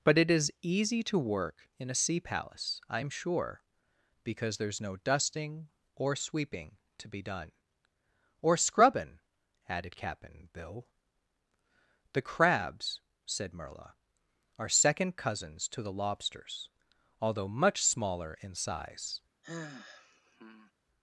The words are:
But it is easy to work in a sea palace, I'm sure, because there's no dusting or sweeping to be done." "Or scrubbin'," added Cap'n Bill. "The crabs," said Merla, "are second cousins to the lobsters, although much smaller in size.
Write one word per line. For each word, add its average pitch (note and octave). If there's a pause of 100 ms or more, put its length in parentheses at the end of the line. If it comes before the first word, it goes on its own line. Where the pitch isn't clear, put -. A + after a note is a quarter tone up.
But D3+
it E3
is D#3 (100)
easy G#3
to G3+
work G2+
in B2+
a B2+
sea E3+
palace, -
I'm D3
sure, C3+ (640)
because A2+
there's G#2
no G2
dusting D3+ (280)
or C#3
sweeping G2+ (200)
to -
be G2+
done." F#2+ (920)
"Or E3
scrubbin'," G2 (500)
added F2+
Cap'n D#2+
Bill. E2+ (1300)
"The C#3
crabs," A2 (280)
said -
Merla, D2+ (600)
"are A2
second F3+
cousins F2+
to -
the G2+
lobsters, - (520)
although G#2+
much D3
smaller F2
in F#2+
size. - (1800)